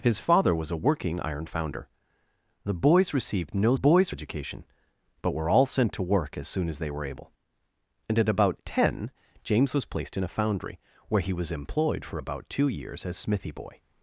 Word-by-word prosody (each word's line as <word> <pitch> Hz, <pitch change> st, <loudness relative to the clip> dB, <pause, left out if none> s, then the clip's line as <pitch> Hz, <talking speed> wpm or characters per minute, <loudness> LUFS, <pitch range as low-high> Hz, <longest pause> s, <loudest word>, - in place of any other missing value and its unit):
His 120 Hz, -4 st, +3 dB
father 170 Hz, -, +4 dB
was 80 Hz, 0 st, -4 dB
a 85 Hz, -, -1 dB
working 90 Hz, -, 0 dB
iron 80 Hz, 0 st, -4 dB
founder. 80 Hz, -3 st, -5 dB, 0.8 s
The 100 Hz, -, -1 dB
boys 165 Hz, -, +5 dB
received 100 Hz, -, -1 dB
no 110 Hz, +6 st, +3 dB
boys 170 Hz, +8 st, +5 dB
education, 75 Hz, -, -8 dB, 0.6 s
but -, -, -1 dB
were 80 Hz, +1 st, -2 dB
all 130 Hz, +7 st, +6 dB
sent 130 Hz, -4 st, +2 dB
to -, -, -3 dB
work 90 Hz, -4 st, 0 dB
as -, -, -4 dB
soon 90 Hz, -3 st, -1 dB
as 80 Hz, -3 st, -5 dB
they 80 Hz, -2 st, -3 dB
were 75 Hz, 0 st, -5 dB
able; 70 Hz, -1 st, -10 dB, 0.8 s
and 110 Hz, -, 0 dB
at 115 Hz, -, +4 dB
about 100 Hz, -3 st, +2 dB
ten -, -, 0 dB, 0.3 s
James 125 Hz, +6 st, +2 dB
was 140 Hz, -, +1 dB
placed -, -, -6 dB
in 95 Hz, -, 0 dB
a 90 Hz, -, -6 dB
foundry, 105 Hz, -3 st, -2 dB, 0.3 s
where -, -, +3 dB
he 95 Hz, -, -3 dB
was 85 Hz, -1 st, -3 dB
employed 115 Hz, -, -2 dB
for -, -, -7 dB
about -, -, -7 dB
two 140 Hz, +1 st, +1 dB
years 125 Hz, -, -6 dB
as 90 Hz, 0 st, -3 dB
smithy 105 Hz, -2 st, -1 dB
boy. -, -, -13 dB
100 Hz, 195 wpm, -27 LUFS, 80-130 Hz, 0.8 s, all